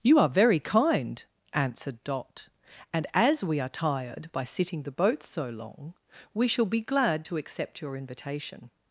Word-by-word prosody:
"You 290 +7 +9
are - - +7
very 205 -2 +6
kind," 180 - +2 0.3
answered 130 -3 -2
Dot, 135 -3 -6 0.4
"and 165 -2 -1
as 290 +3 +5
we 155 -5 0
are 130 -1 -3
tired 140 -1 -3
by 130 - -3
sitting 170 +3 -3
the 145 - -7
boat 200 - +2
so 150 -8 -5
long, 115 +8 -12 0.4
we 235 +4 +2
shall 235 0 +3
be 225 +3 0
glad 225 - +1
to 165 - -4
accept 155 - -6
your 140 -3 -7
invitation." 135 -1 -8
155 Hz, 170 wpm, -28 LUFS, 135-215 Hz, 0.4 s, You